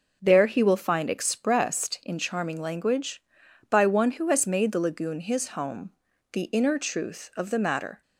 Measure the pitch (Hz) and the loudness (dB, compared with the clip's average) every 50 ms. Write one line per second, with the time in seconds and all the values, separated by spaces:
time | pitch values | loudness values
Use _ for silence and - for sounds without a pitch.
0 | _ _ _ _ 190 190 185 185 202 220 - 254 226 202 185 190 - - 170 160 | _ _ _ _ 4 6 8 8 8 4 2 2 4 4 4 2 2 -2 -2 -2
1 | 156 160 196 - - - - - - 226 240 240 - - - - - - - - | -2 -4 -4 -4 -4 -4 -4 -4 0 0 2 2 2 0 -2 -6 -6 -6 -8 -10
2 | _ - 175 160 - - - 175 175 165 160 160 156 160 165 170 175 220 247 269 | _ -8 -8 -6 -6 -6 -6 -6 -6 -6 -6 -8 -8 -8 -8 -4 -2 -2 -2 -2
3 | 277 - - - _ _ _ _ _ - _ _ _ _ - 214 208 196 196 208 | -2 -8 -12 -14 _ _ _ _ _ -20 _ _ _ _ 4 6 6 6 4 4
4 | 226 247 240 - 330 330 277 277 - 190 185 190 214 220 208 175 170 170 156 - | 2 2 0 -2 0 2 2 2 2 0 0 0 0 0 0 0 0 -2 -2 -4
5 | 160 160 160 156 170 196 240 254 - - - 160 143 139 120 107 - 185 _ _ | -6 -6 -6 -6 -4 -4 -4 -4 -4 -6 -6 -6 -6 -6 -6 -10 -12 -14 _ _
6 | _ _ _ _ _ _ - 196 180 - - 220 247 277 302 285 294 - - 170 | _ _ _ _ _ _ -6 -6 -6 -2 0 0 2 2 0 -2 -4 -4 -4 -4
7 | - - - - - - _ - 180 202 233 226 208 170 139 135 - - - _ | -6 -6 -10 -14 -18 -14 _ -8 -6 -4 -2 0 0 0 0 -2 -4 -8 -12 _
8 | _ _ _ | _ _ _